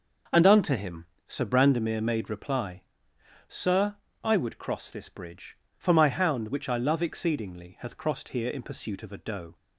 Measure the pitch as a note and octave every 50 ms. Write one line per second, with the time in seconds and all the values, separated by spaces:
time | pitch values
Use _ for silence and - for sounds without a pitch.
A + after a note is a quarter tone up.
0 | _ _ _ _ _ _ - E3+ E3 F#3+ G#3 G#3+ G3+ - C3+ G2 G2+ F2+ E2+ E2
1 | E2 _ _ _ _ _ - - B2 G2+ A#2 B2+ C3+ C#3 C3 B2 A2+ A2 A2 A2
2 | A2 A#2 A#2 A2+ G#2 - A2 F#2 - - C3+ B2+ G#2+ F#2 F2+ F2+ _ _ _ _
3 | _ _ _ _ _ _ - - _ _ - - - F#3 F3+ F#3+ G3+ G#3 G3+ _
4 | _ _ _ _ - A3 A3 F#3 B2+ A#2 - _ - - A2+ - - - - G#2+
5 | - - _ - F2+ E2+ F2 F#2+ - - - _ _ _ _ _ - F#3 E3+ E3
6 | D#3 C#3+ A2 D3 F#3 E3+ C#3 A#2+ A2 G#2+ A#2+ C#3 - - B2 A#2+ B2 C#3+ E3 D3
7 | F3 E3 - - - E3+ D#3 B2+ G#2+ F#2+ F2+ F2 F2 F2 - _ - A#2+ - -
8 | - D#3 C#3 - - - - B2 A2+ A#2+ - C3 A#2 - C3+ - - A2 G2+ -
9 | - F#2 G2+ F#2+ _ - G#2+ F#2+ E2+ E2 D#2+ _ _ _ _